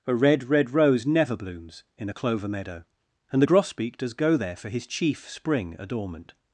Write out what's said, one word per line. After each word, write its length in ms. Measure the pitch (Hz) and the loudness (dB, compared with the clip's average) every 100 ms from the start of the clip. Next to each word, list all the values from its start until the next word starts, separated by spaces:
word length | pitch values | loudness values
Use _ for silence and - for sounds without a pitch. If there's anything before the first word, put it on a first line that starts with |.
A 80 | - | 0
red, 360 | 120 139 147 123 | 4 4 4 2
red 220 | 147 139 | 2 2
rose 340 | 143 151 127 | 4 4 4
never 320 | 120 160 139 107 | 2 2 2 -2
blooms 460 | 95 85 82 - _ _ | -6 -12 -14 -20 _ _
in 120 | 104 | -10
a 40 | |
clover 380 | - 127 113 101 | -4 -2 -2 -4
meadow, 360 | 101 92 85 - _ _ _ _ | -6 -8 -12 -16 _ _ _ _
and 120 | 135 | 2
the 40 | |
grosbeak 540 | 135 185 - - 117 - | 6 4 2 -6 -6 -6
does 160 | 123 | -8
go 240 | 113 156 160 | -2 0 0
there 200 | 95 87 | -2 -8
for 120 | 110 | -8
his 180 | 120 - | -8 -8
chief 420 | - 165 - - | -2 -2 -2 -10
spring 460 | - 156 143 85 85 | -10 -2 -2 -4 -10
adornment. 560 | 98 120 98 82 87 _ _ | -8 -6 -6 -10 -14 _ _